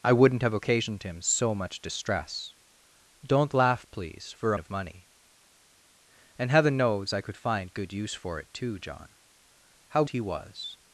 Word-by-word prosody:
I 125 - +7
wouldn't 125 0 +7
have 120 -3 +2
occasioned 110 -1 0
him 90 -3 -10
so 110 +4 +3
much 95 -3 -6
distress - - -4 0.7
don't 140 +1 +3
laugh, 125 -2 +4
please 85 -7 -10
for 110 -2 +1
a - - -3
of - - -12
money; 95 -2 -8 1.3
and 125 +1 -2
Heaven 150 -3 +7
knows 105 -5 +1
I 100 - -1
could 105 -2 -11
find 100 -6 -3
good 100 -2 -7
use 105 +1 -5
for 85 -3 -7
it - - -13
too, 120 -6 -6
John. - - -13 0.8
How 150 0 +3
he 125 -4 -3
was! 100 - -8
110 Hz, 165 wpm, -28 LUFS, 100-125 Hz, 1.3 s, I